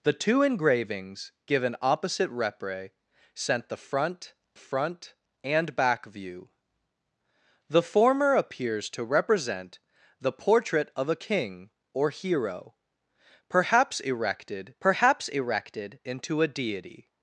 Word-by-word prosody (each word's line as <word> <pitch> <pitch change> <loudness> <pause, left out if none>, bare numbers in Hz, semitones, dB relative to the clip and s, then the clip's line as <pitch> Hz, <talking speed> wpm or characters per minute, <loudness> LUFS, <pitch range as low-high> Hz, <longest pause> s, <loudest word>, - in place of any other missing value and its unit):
The 150 - +4
two 230 - +3
engravings 115 - 0
given 125 -4 +1
opposite 185 +7 +1
repre 95 -5 -5 0.5
sent - - -2
the - - -6
front 160 +6 -4 0.2
front 155 +6 -5 0.3
and 155 +3 0
back 125 -4 +2
view. 95 -4 -13 1.2
The 170 +3 +5
former 265 +10 +5
appears 115 - -1
to 120 - -6
represent 120 - 0 0.4
the 130 - 0
portrait 200 -8 +2
of 135 +2 -2
a 165 - +1
king 105 - -4 0.2
or 140 +4 +1
hero, 180 +5 -4 0.8
perhaps 225 +8 +4
erected 115 -2 -4
perhaps 240 +9 +4
erected 120 -4 -4
into 130 +5 -4
a 160 - +5
deity. 115 - -7
135 Hz, 110 wpm, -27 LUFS, 115-180 Hz, 1.2 s, The